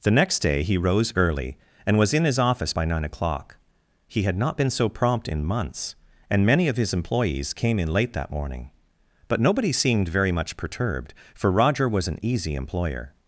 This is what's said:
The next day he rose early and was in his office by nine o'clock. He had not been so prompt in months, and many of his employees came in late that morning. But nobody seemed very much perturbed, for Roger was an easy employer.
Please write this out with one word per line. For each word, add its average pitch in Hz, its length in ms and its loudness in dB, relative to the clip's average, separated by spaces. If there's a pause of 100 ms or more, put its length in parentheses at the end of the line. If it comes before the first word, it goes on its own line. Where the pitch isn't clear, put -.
The 104 80 4
next 143 280 4
day 73 240 0
he 92 140 0
rose 92 380 2
early 71 420 0 (280)
and 104 120 2
was 107 160 4
in 156 120 2
his 135 140 0
office 123 340 0
by 82 140 -2
nine 80 180 0
o'clock. 76 540 -6 (500)
He 107 160 -2
had 95 140 0
not 123 200 -2
been 135 140 0
so 120 160 0
prompt 120 400 0
in 76 180 -2
months, 90 500 -6 (360)
and 101 160 4
many 160 220 4
of 110 80 -2
his 117 160 0
employees 87 600 -2
came 117 260 0
in 80 140 -2
late 117 200 0
that - 180 -6
morning. 65 400 -8 (560)
But 110 140 0
nobody 196 320 2
seemed 107 360 2
very 95 220 2
much 82 260 -2
perturbed, 82 560 -6 (220)
for 98 160 2
Roger 131 380 2
was 98 180 0
an 82 140 -4
easy 98 340 -2
employer. 69 580 -4 (160)